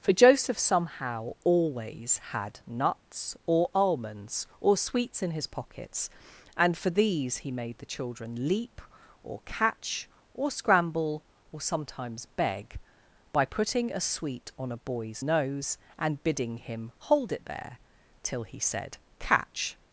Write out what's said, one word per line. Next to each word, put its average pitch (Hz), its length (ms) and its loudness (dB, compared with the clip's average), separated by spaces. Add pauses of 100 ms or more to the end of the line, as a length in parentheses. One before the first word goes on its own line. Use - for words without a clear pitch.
For 196 120 4
Joseph 247 440 8
somehow 127 760 -2 (100)
always 135 760 2 (120)
had 104 360 -6
nuts - 800 -4
or 165 300 4
almonds 117 720 0 (120)
or 202 160 6
sweets - 460 -2
in 180 100 -2
his 156 140 -4
pockets, - 640 -10 (480)
and 175 180 4
for - 140 -2
these 170 480 2
he 139 140 -8
made 120 260 -6
the - 80 -14
children 120 640 -6
leap, 214 340 -2 (420)
or - 220 -10
catch, - 640 -4 (240)
or 277 160 -2
scramble, 165 760 2 (260)
or 156 100 -12
sometimes 127 680 -6 (100)
beg, 107 420 -2 (540)
by 139 120 4
putting 233 460 -2
a - 100 -4
sweet - 560 -6
on 131 140 -6
a 120 60 -6
boy's 117 480 -6
nose 139 560 -2 (180)
and 156 280 -2
bidding 135 320 0
him 113 400 -8
hold 285 340 2
it - 160 -6
there, - 320 -10 (460)
till 123 180 -4
he 113 160 -12
said 98 400 -6 (220)
"Catch!" - 580 0 (140)